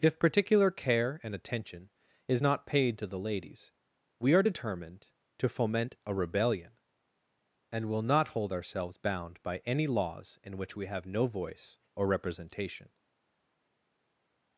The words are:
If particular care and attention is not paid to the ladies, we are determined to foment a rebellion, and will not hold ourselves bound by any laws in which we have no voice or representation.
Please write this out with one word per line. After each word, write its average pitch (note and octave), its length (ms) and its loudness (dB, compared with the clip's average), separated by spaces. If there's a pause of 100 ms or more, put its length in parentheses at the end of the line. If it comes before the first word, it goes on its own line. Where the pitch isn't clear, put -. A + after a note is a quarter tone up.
If D#3 160 4
particular G3 540 4
care B2 500 2
and G#2+ 140 -6
attention G2 560 -8 (360)
is B2+ 140 2
not C#3 260 2
paid C3 340 2
to G2+ 80 -6
the F#2 120 -6
ladies, G2 540 -6 (440)
we B2+ 160 4
are F#3+ 100 6
determined F#2+ 680 -4 (300)
to B2+ 100 0
foment A#2 480 0 (100)
a G#2 80 -2
rebellion, F#2+ 640 0 (960)
and A2+ 160 -4
will A2 140 0
not C#3+ 260 2
hold G#2 240 -4
ourselves F2+ 460 -6
bound F2+ 440 -4
by F2+ 220 -6
any C#3 220 0
laws G2 580 -4
in G2 140 -10
which F#2+ 180 -8
we G2 100 -6
have F#2 200 -8
no G#2 200 0
voice F2+ 520 -8 (160)
or G2 120 0
representation. F2+ 840 -4 (1700)